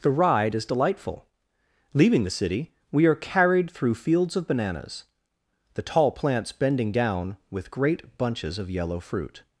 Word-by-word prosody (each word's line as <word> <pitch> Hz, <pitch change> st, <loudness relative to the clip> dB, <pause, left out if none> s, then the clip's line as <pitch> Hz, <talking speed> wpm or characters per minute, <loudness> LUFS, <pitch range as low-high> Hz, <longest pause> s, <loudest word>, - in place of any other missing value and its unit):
The -, -, +3 dB
ride 130 Hz, -9 st, +3 dB
is 110 Hz, 0 st, -3 dB
delightful. 135 Hz, -, -2 dB, 0.7 s
Leaving 225 Hz, -, +6 dB
the 90 Hz, -, -4 dB
city, 95 Hz, -, -3 dB, 0.2 s
we 150 Hz, +3 st, +5 dB
are 160 Hz, -, +7 dB
carried 180 Hz, +2 st, +3 dB
through 125 Hz, -8 st, -1 dB
fields 165 Hz, -, +1 dB
of 185 Hz, -4 st, -2 dB
bananas, 95 Hz, -, -4 dB, 0.7 s
the -, -, -5 dB
tall -, -, +3 dB
plants -, -, -2 dB
bending 135 Hz, -6 st, 0 dB
down 100 Hz, -5 st, -1 dB
with 95 Hz, -1 st, -8 dB
great 140 Hz, -2 st, -2 dB
bunches 115 Hz, -9 st, -3 dB
of 95 Hz, -3 st, -8 dB
yellow 85 Hz, -1 st, -4 dB
fruit. 85 Hz, -, -8 dB
120 Hz, 155 wpm, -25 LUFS, 100-165 Hz, 0.7 s, are